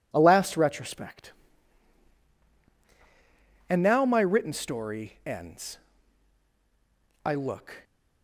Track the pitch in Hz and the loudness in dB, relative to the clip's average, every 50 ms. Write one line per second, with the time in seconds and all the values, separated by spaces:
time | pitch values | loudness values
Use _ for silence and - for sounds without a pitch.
0 | _ _ - 147 156 170 185 196 185 - - 165 160 143 - - 123 - - - | _ _ 2 6 6 8 8 6 4 0 0 0 0 0 0 -6 -14 -14 -14 -14
1 | 104 92 - - - - - _ _ _ _ _ _ _ _ _ _ _ _ _ | -14 -16 -16 -20 -20 -20 -20 _ _ _ _ _ _ _ _ _ _ _ _ _
2 | _ _ _ _ _ _ _ _ _ _ _ _ _ _ _ _ _ _ _ _ | _ _ _ _ _ _ _ _ _ _ _ _ _ _ _ _ _ _ _ _
3 | _ _ _ _ _ _ _ _ _ _ _ _ _ _ 180 175 180 202 226 262 | _ _ _ _ _ _ _ _ _ _ _ _ _ _ 0 2 4 4 4 4
4 | 277 254 247 226 208 180 190 240 - 160 143 - - - 139 113 110 107 107 110 | 2 2 2 2 2 2 2 0 0 -2 -8 -8 -8 -8 -8 -6 -6 -6 -8 -8
5 | 110 104 - _ _ 143 120 87 87 87 - - - - - - _ _ _ _ | -10 -12 -16 _ _ -10 -10 -10 -12 -16 -16 -16 -16 -16 -16 -18 _ _ _ _
6 | _ _ _ _ _ _ _ _ _ _ _ _ _ _ _ _ _ _ _ _ | _ _ _ _ _ _ _ _ _ _ _ _ _ _ _ _ _ _ _ _
7 | _ _ _ _ _ 156 147 143 135 131 101 92 - - - - - _ _ _ | _ _ _ _ _ -4 -4 -4 -4 -6 -8 -8 -14 -20 -20 -20 -20 _ _ _
8 | _ _ _ _ | _ _ _ _